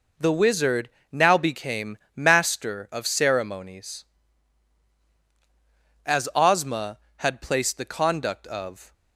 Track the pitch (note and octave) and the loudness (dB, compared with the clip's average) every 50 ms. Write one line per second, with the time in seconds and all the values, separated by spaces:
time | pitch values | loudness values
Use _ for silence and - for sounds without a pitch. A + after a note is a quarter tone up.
0 | _ _ _ _ D3 E3 D#3+ D#3+ G3+ A3+ A#3 E3+ D3 C3+ B2 A#2+ A#2 - _ _ | _ _ _ _ 0 0 2 4 2 2 2 2 0 0 0 0 -4 -8 _ _
1 | _ _ - C#3 D#3+ E3+ F#3 F3 D#3 D#3+ C3 - - C#3 A#2 G#2+ G#2+ G#2+ G#2+ _ | _ _ 0 4 6 6 6 4 4 -2 -4 -4 -8 -6 -6 -4 -6 -8 -10 _
2 | _ _ _ C3+ C#3+ D#3+ E3+ E3+ E3+ - - - - A#2 G2+ G2+ G2+ _ - A#2 | _ _ _ 0 4 4 6 6 4 0 -6 -6 -6 -8 -8 -10 -12 _ -10 -8
3 | A2+ - - - D3+ C#3 C3 B2+ A2+ G#2 G2+ F#2+ F#2+ F#2+ F#2 F#2+ - - - - | -6 -4 -2 2 2 2 2 2 0 -4 -8 -10 -10 -14 -16 -16 -16 -16 -16 -16
4 | _ _ _ _ _ _ _ _ _ _ _ _ _ _ _ _ _ _ _ _ | _ _ _ _ _ _ _ _ _ _ _ _ _ _ _ _ _ _ _ _
5 | _ _ _ _ _ _ _ _ _ _ _ _ _ _ _ _ _ _ _ _ | _ _ _ _ _ _ _ _ _ _ _ _ _ _ _ _ _ _ _ _
6 | _ - D3 C#3+ B2 C#3 - C#3+ D#3 F3 G3+ F3+ C#3+ C3+ A#2+ A2+ G#2+ G#2 A2 _ | _ -2 0 0 -2 -2 2 4 6 6 4 4 0 -6 -6 -6 -6 -8 -10 _
7 | _ _ _ _ - C#3 C3+ A#2+ - - C#3 C3 B2 - - - B2 _ - - | _ _ _ _ -2 -2 -2 -4 -6 -2 -2 -2 -2 -4 -6 -6 -12 _ -4 0
8 | D#3 E3 E3+ D#3 B2 G#2+ G2 _ - - A2+ G#2 F#2+ F#2 F#2+ - - _ _ _ | 0 0 0 -2 -4 -6 -6 _ -12 -12 -10 -10 -10 -10 -14 -16 -20 _ _ _
9 | _ _ _ | _ _ _